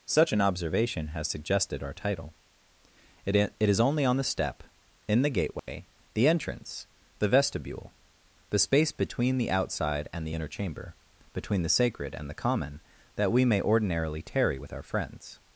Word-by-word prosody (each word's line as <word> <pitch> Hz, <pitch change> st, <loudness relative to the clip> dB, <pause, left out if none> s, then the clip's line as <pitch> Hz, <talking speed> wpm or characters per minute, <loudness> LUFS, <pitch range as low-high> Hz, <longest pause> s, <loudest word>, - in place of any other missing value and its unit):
Such 160 Hz, -2 st, +4 dB
an 105 Hz, -, +3 dB
observation 90 Hz, -2 st, 0 dB
has 75 Hz, 0 st, -3 dB
suggested 95 Hz, +6 st, -1 dB
our -, -, -7 dB
title. 80 Hz, -6 st, -5 dB, 0.9 s
It 100 Hz, -, 0 dB
It 105 Hz, +1 st, +2 dB
is 100 Hz, -, +4 dB
only 140 Hz, +4 st, +3 dB
on 125 Hz, 0 st, +3 dB
the 135 Hz, -, 0 dB
step, -, -, -2 dB, 0.4 s
in 110 Hz, +4 st, +4 dB
the 145 Hz, -, +3 dB
gateway, 95 Hz, -, -4 dB, 0.3 s
the 115 Hz, +6 st, +4 dB
entrance, 165 Hz, +1 st, -1 dB, 0.3 s
the 105 Hz, -, +2 dB
vestibule, 140 Hz, +4 st, +1 dB, 0.6 s
the 105 Hz, -, +1 dB
space 150 Hz, +8 st, +5 dB
between 130 Hz, +2 st, -1 dB
the 120 Hz, -, -1 dB
outside 75 Hz, -6 st, -1 dB
and 80 Hz, -2 st, -6 dB
the 80 Hz, -, -4 dB
inner 80 Hz, -2 st, -4 dB
chamber, 95 Hz, -4 st, -7 dB, 0.4 s
between 100 Hz, -4 st, -2 dB
the 80 Hz, -, +4 dB
sacred 115 Hz, -, +1 dB
and 75 Hz, 0 st, -8 dB
the -, -, -10 dB
common, 75 Hz, +2 st, -2 dB, 0.3 s
that -, -, +1 dB
we 125 Hz, +2 st, +5 dB
may 110 Hz, -6 st, +3 dB
ordinarily 85 Hz, -8 st, +1 dB
tarry 65 Hz, -, 0 dB
with 70 Hz, +1 st, -12 dB
our -, -, -9 dB
friends. -, -, -6 dB
100 Hz, 170 wpm, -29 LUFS, 80-120 Hz, 0.9 s, space